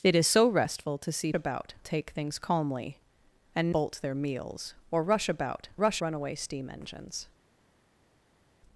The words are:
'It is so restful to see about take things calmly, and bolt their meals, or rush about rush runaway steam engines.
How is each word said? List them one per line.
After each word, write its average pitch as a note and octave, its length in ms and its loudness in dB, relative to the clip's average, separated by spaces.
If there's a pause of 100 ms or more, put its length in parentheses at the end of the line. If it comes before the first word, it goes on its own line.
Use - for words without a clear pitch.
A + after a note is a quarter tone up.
'It F3+ 120 6
is E3 100 6
so A3+ 220 8
restful D3+ 500 0
to - 140 -6
see D#3 220 -2
about D3 460 -4
take - 300 -4
things D3+ 280 -6
calmly, C#3+ 600 -2 (560)
and E3 160 2
bolt D#3 320 0
their C3+ 120 -2
meals, - 600 -6 (160)
or E3 120 2
rush G3+ 260 2
about C#3+ 460 -4
rush G#3 260 2
runaway D3 340 -4
steam C3+ 360 -8
engines. - 580 -12 (1500)